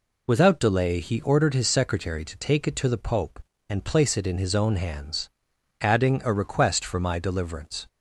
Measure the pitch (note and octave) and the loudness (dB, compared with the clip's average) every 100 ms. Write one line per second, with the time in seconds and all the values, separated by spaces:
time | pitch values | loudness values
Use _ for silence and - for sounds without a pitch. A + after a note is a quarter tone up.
0 | _ _ - A#2 F#3+ F3+ A2+ F#2+ F2+ F2 | _ _ 0 4 6 6 2 2 2 -2
1 | E2 A2+ - D3 D#3 C3 A2+ - B2+ F#2+ | -2 -4 2 2 4 2 0 0 0 -2
2 | F2 D#2+ D#2 - - D3 D3+ D3 C3 A#2 | -4 -6 -8 -10 -2 0 0 -2 -2 -2
3 | - A2+ E2 - - _ _ G2 - D#3+ | -2 -2 -2 -10 -20 _ _ -6 0 2
4 | D3 - F#2+ F2+ F#2+ G#2 G#2+ G2 F2 D2 | 2 0 -2 -2 0 2 2 0 -2 -6
5 | C#2+ - - _ _ _ _ _ G#2+ A#2 | -8 -8 -8 _ _ _ _ _ 2 4
6 | C3 C3+ A#2+ G2+ F#2+ - A#2+ - - F2+ | 2 2 0 -2 -2 0 2 0 -4 -2
7 | F2+ F2 F#2 F#2 E2+ D#2+ D2+ - - _ | -2 -2 -2 -2 -4 -8 -10 -14 -14 _